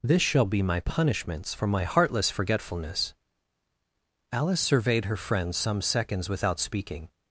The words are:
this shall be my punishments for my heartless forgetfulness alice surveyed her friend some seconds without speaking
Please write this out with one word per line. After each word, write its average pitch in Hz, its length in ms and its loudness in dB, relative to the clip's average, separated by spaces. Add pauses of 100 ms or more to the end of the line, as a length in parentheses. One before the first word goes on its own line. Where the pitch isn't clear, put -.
this 165 200 4
shall 131 220 4
be 98 180 2
my 87 160 2
punishments 104 720 -2
for - 140 -2
my 98 160 2
heartless - 480 2
forgetfulness 90 800 -4 (1160)
alice 156 280 0
surveyed 117 460 2
her 104 100 -2
friend 90 380 -2
some 104 260 0
seconds 98 480 -2
without 95 320 0
speaking 85 500 -6 (200)